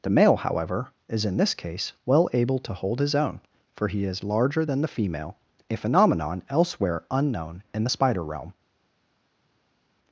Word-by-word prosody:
The - - -3
male, - - +7
however, - - -3 0.2
is 110 -1 -1
in 95 -3 -1
this - - +4
case - - -6
well 150 +8 +5
able 125 +2 +2
to - - -8
hold 95 +7 -3
his 145 +1 +1
own, 145 -1 0 0.4
for 105 - -1
he 100 -1 -2
is 95 0 -4
larger 125 +10 +1
than 140 -3 -1
the 155 - +1
female, 100 - -4 0.3
a - - -2
phenomenon 80 +3 +3
elsewhere 110 - +1
unknown 105 - -2
in 110 +1 -1
the 120 - 0
spider 125 -7 +2
realm. 75 -3 -9
110 Hz, 165 wpm, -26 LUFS, 95-135 Hz, 0.4 s, male